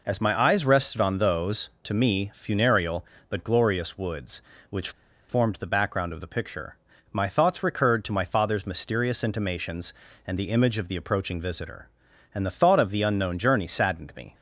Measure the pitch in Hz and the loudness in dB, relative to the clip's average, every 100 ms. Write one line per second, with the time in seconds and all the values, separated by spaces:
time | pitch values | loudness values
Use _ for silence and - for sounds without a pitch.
0 | - 98 107 98 131 202 135 135 - 110 | -4 0 0 4 4 4 4 4 2 0
1 | 98 95 104 85 90 110 - _ - 107 | 0 2 2 2 0 -2 -4 _ -4 0
2 | 123 95 101 - - 104 123 107 85 85 | 2 2 -2 -8 -4 2 4 4 2 -4
3 | - - _ 98 - 117 117 90 82 - | -8 -20 _ -8 0 4 4 2 -4 -6
4 | 92 78 62 - _ - _ 98 - - | -6 -6 -10 -12 _ -20 _ -6 -6 -12
5 | _ _ _ 127 113 95 87 101 104 98 | _ _ _ 0 0 -2 -2 0 0 -2
6 | 87 80 82 120 - - 65 - _ _ | -4 -6 -6 -6 -6 -10 -12 -16 _ _
7 | _ 101 98 - 170 - 185 - 131 117 | _ -4 -2 2 2 2 -4 2 2 2
8 | - 98 87 110 107 104 95 87 - 113 | 0 -2 0 0 2 0 -2 -6 -2 -2
9 | 123 120 113 107 98 87 - 85 - - | 0 0 -2 -2 -2 -4 -6 -6 -6 -10
10 | - - - 92 92 113 123 107 87 90 | -20 -16 -6 -4 0 2 2 0 -4 -6
11 | - 98 - 87 90 87 82 - - _ | -2 -2 -2 -4 -4 -6 -8 -12 -20 _
12 | _ _ _ 104 95 - 175 190 104 104 | _ _ _ -4 -4 4 6 6 4 2
13 | 104 101 92 87 117 127 85 - 98 82 | 0 0 0 0 2 2 0 0 0 -2
14 | 73 - 53 _ | -10 -14 -18 _